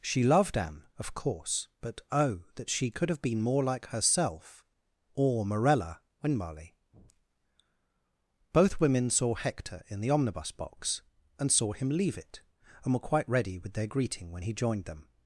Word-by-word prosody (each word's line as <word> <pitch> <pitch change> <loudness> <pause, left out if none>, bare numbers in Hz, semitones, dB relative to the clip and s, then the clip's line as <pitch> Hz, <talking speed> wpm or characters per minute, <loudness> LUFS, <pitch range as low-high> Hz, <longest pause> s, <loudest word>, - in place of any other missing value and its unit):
She 130 - +1
loved 175 +10 +5
Anne, 75 -3 -5
of - - -9
course, - - -2
but 115 -1 -10
oh, 140 -11 +1
that - - -10
she 130 - +1
could 175 +10 -2
have 165 -4 -2
been 115 -5 -1
more 130 +5 +2
like 130 -3 -2
herself 115 -3 +1 0.5
or 130 -6 +1
Morella 105 - +2 0.2
Winmarleigh! 85 - -3 1.8
Both 180 +3 +5
women 130 -5 +4
saw 120 0 +3
Hector - - -7
in 100 -1 -9
the 115 - -2
omnibus 145 -6 +1
box, - - -4 0.4
and 140 -1 0
saw 110 -5 +6
him 130 +5 -3
leave 165 +3 0
it, - - -16 0.4
and 130 - +1
were 125 - +1
quite 155 +3 0
ready 115 -7 0
with 95 +2 -13
their 110 +1 -3
greeting 110 -7 -3
when 90 +1 -11
he 115 - -4
joined 110 -4 -2
them. 80 0 -14
120 Hz, 165 wpm, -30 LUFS, 105-140 Hz, 1.8 s, saw